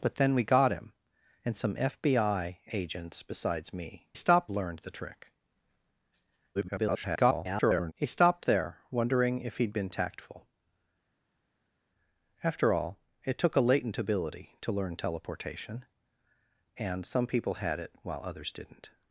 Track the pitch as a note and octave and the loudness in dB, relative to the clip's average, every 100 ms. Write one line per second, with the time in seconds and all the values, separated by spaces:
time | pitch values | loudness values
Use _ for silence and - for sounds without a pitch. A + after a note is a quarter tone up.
0 | - - C#3 C3 A2+ C3 C3+ F#2+ - _ | -2 2 2 2 4 4 4 0 -8 _
1 | _ _ _ _ A#2+ A2 G#2 - C3 - | _ _ _ _ -2 0 0 0 -4 0
2 | D3+ B2+ G#2+ G2+ F2 F2+ - G#2+ F2 F2 | 2 4 2 0 -4 -8 -8 -6 -4 -6
3 | E2+ - - G2+ F#2+ E2+ D#2 F2+ E2 - | -6 -8 -4 0 0 0 -4 -8 -8 -12
4 | _ - - F3 - G2+ F2+ E2 - - | _ -2 4 4 4 -4 -2 -6 -12 -10
5 | - - - _ _ _ _ _ _ _ | -12 -12 -20 _ _ _ _ _ _ _
6 | _ _ _ _ _ F#2+ F2+ G2 G#2+ - | _ _ _ _ _ -4 -4 -2 0 0
7 | G2 E2 B2 D#2+ F#2 G2+ A2+ F#2 E2+ - | -2 4 4 4 -4 0 2 2 0 -4
8 | D3 - F3 - - G2+ E2+ - _ A#2+ | -4 4 4 4 2 2 0 -8 _ -2
9 | A#2 B2+ B2 B2+ B2 - A2 G#2 F#2+ - | 2 2 2 -2 -6 -2 -2 -2 -4 -2
10 | F2+ - - - _ _ _ _ _ _ | -4 -6 -18 -18 _ _ _ _ _ _
11 | _ _ _ _ _ _ _ _ _ _ | _ _ _ _ _ _ _ _ _ _
12 | _ _ _ _ E3 - A#2+ F2 D#2+ G2 | _ _ _ _ -4 2 4 4 0 -8
13 | _ _ - B2+ E3 C#3+ A#2+ C#3 B2 G2+ | _ _ -4 0 4 4 6 4 2 -2
14 | G#2+ G2+ D#2+ F2 E2+ _ - G2+ F#2+ E2 | 0 0 0 -6 -16 _ -4 -2 -2 -4
15 | F#2+ E2 - D#2 D#2 D2+ - A#2 - _ | -4 -4 -8 -8 -8 -8 -10 -12 -12 _
16 | _ _ _ _ _ _ _ - G#2 F2+ | _ _ _ _ _ _ _ -8 -4 -2
17 | F2+ B2+ B2 A#2+ A2 F#2 F#2+ D#2+ E2 _ | 0 0 0 0 0 -2 -2 -4 -6 _
18 | F2+ D2+ F#2 E2 D2+ - - - - _ | -8 -6 -6 -8 -10 -10 -14 -18 -20 _
19 | _ | _